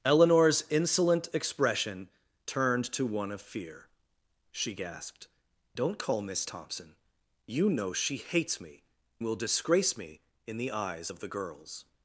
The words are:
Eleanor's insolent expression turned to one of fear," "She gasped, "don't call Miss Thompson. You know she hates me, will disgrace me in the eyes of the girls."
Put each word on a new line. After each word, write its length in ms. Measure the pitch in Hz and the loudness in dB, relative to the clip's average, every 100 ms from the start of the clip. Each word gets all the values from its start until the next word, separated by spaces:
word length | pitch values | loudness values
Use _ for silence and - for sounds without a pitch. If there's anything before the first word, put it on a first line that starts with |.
Eleanor's 600 | 131 151 170 165 160 151 - | 6 8 8 10 8 4 2
insolent 600 | 151 165 - 175 170 - | 0 2 2 4 2 0
expression 760 | 156 - - 131 104 110 95 95 _ _ _ | -4 -4 0 2 2 -4 -6 -14 _ _ _
turned 400 | - 135 131 123 123 | -8 -2 0 0 -2
to 140 | - | -2
one 260 | 127 104 101 | -2 -2 -4
of 100 | 101 | -8
fear," 460 | - 113 82 76 - _ _ _ _ _ _ | -8 -10 -10 -14 -20 _ _ _ _ _ _
"She 240 | - 120 | -8 -8
gasped, 520 | 98 90 82 - _ - _ _ _ _ | -6 -8 -10 -14 _ -20 _ _ _ _
"don't 220 | - 156 208 | -4 -2 -2
call 240 | - 113 | -2 -2
Miss 240 | 101 92 | -2 -6
Thompson. 500 | - 90 78 - 82 _ _ _ _ _ - | -6 -10 -10 -12 -12 _ _ _ _ _ -6
You 220 | 123 208 | 0 2
know 240 | 139 95 | 2 -2
she 240 | 90 - 135 | -4 -4 -6
hates 440 | - 175 - - | -2 -2 0 -8
me, 220 | 85 71 _ _ _ _ | -10 -18 _ _ _ _
will 120 | 113 | -4
disgrace 600 | 107 113 - - 175 185 113 | -4 -2 -4 2 2 2 -4
me 240 | 82 78 _ _ - | -12 -16 _ _ -10
in 100 | 110 | -6
the 140 | 127 | -4
eyes 400 | 110 98 82 82 | -4 -4 -6 -10
of 100 | 90 | -10
the 80 | 98 | -8
girls." 580 | 101 92 76 78 - - _ | -6 -6 -10 -16 -16 -18 _